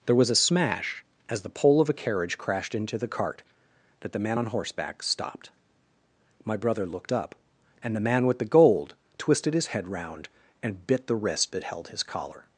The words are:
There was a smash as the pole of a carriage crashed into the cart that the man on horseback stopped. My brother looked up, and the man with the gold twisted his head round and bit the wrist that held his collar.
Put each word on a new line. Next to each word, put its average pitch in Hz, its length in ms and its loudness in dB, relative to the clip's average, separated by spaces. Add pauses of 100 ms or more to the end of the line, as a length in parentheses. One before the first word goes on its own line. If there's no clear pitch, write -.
There 123 100 4
was 120 140 6
a 117 60 2
smash - 680 0 (240)
as 110 120 -4
the - 80 -12
pole 143 300 4
of 156 100 2
a 151 40 0
carriage 90 440 -2
crashed 98 380 -4
into 110 220 -4
the 113 100 -4
cart - 360 -6 (580)
that - 100 -8
the 104 80 -4
man 110 200 0
on 120 100 0
horseback 82 560 -6
stopped. - 480 -6 (960)
My 107 120 -2
brother 107 300 0
looked 87 260 -6
up, 110 220 -2 (480)
and 113 120 -2
the 107 60 0
man 123 240 2
with 127 140 2
the 113 60 -2
gold 107 500 6 (240)
twisted 151 360 2
his 160 120 0
head 90 220 -6
round 82 400 -8 (340)
and 95 240 -6
bit 127 200 2
the 120 80 0
wrist 101 380 -2
that 92 120 -4
held 85 240 -10
his - 140 -8
collar. - 420 -8 (120)